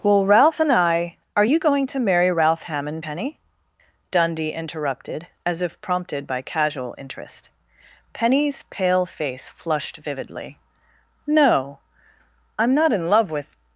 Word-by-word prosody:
Well, 200 -1 +4
Ralph 275 +12 +6
and 315 -2 +3
I" 170 -5 +2 0.2
"Are 205 - +5
you 275 +10 +3
going 280 -4 +2
to 270 - -5
marry 180 -6 +3
Ralph 160 -1 +2
Hammond, 150 0 -5
Penny?" 170 - -6 0.7
Dundee 165 -3 +1
interrupted, 155 0 -6 0.2
as 175 0 -1
if 175 -2 -4
prompted 180 -8 -4
by 130 0 -4
casual 150 -5 -2
interest. 135 -1 -11 0.6
Penny's 275 +5 +1
pale 185 -2 0
face 135 -6 -5
flushed 155 -3 -4
vividly. - - -9 0.7
"No. 255 - +3 0.8
I'm 240 +4 +3
not 315 -1 +4
in 170 -5 -1
love 210 -3 +4
with 145 -2 -7
175 Hz, 135 wpm, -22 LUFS, 155-230 Hz, 0.8 s, Ralph